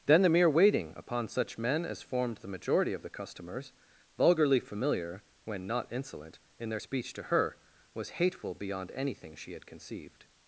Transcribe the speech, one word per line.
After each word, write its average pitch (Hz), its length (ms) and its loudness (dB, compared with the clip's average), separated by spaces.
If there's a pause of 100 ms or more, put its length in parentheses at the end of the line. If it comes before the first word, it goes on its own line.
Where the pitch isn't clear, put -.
Then 170 180 8
the 180 60 6
mere 170 200 6
waiting 143 460 4
upon 120 320 -4
such - 300 -2
men 135 280 0
as 107 160 -6
formed 123 360 -2
the - 100 -12
majority 127 460 0
of 87 100 -6
the 85 60 -8
customers, 98 640 -10 (460)
vulgarly 147 420 6
familiar, 101 640 -4 (220)
when 95 220 -4
not 117 240 -4
insolent, 80 480 -8 (200)
in 113 100 -6
their 110 100 -4
speech 123 380 -6
to 98 100 -8
her, 117 320 0 (380)
was 110 160 -6
hateful 165 440 -2
beyond 95 380 -6
anything 110 420 -6
she - 180 -12
had 82 140 -12
conceived. 82 600 -14 (200)